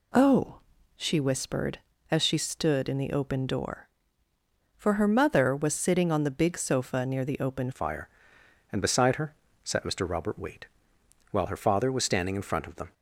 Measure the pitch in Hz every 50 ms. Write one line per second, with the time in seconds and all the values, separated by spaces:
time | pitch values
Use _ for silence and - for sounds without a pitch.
0 | _ _ - 240 269 277 262 185 - - - - _ _ _ _ _ _ _ _
1 | - - - 156 135 135 131 - - - 139 139 - 143 - - _ _ _ _
2 | _ _ 160 160 - - - 151 - - - _ - 160 147 135 131 - 135 135
3 | 139 - - 143 135 _ 135 131 131 127 135 131 - - - - - _ _ _
4 | _ _ _ _ _ _ _ _ _ _ _ _ _ _ _ _ - 208 202 208
5 | 208 202 214 247 285 302 - 147 131 127 135 143 151 151 - - - 185 180 180
6 | 180 170 160 151 147 147 135 - 160 175 170 - - - 156 131 127 - - 131
7 | 127 131 131 131 131 139 131 - 139 131 127 - 127 127 131 - - 76 76 76
8 | - _ _ _ - - - - - - _ _ _ _ - 101 90 - - -
9 | 123 127 131 - 156 147 _ _ _ _ _ _ _ - - - - - - -
10 | 98 82 90 85 78 104 104 - 92 78 - - - - _ _ _ _ _ _
11 | _ _ _ _ _ _ - 101 87 85 95 - - 110 101 98 123 131 131 123
12 | - - 117 95 90 92 95 101 98 - - 80 - - - - - - _ _